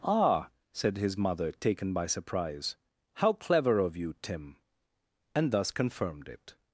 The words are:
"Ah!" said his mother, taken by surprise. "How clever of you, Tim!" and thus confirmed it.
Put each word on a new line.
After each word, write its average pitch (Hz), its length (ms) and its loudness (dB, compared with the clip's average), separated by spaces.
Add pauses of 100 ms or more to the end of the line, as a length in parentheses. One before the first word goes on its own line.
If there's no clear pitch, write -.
"Ah!" 180 460 2 (240)
said 101 240 0
his 101 180 0
mother, 90 360 0
taken 95 420 -2
by 87 140 -2
surprise. 82 680 -4 (420)
"How 214 160 4
clever 143 440 2
of 90 180 0
you, 85 280 -6
Tim!" 76 320 -8 (800)
and 147 160 2
thus 101 200 0
confirmed 82 580 -4
it. - 260 -18 (180)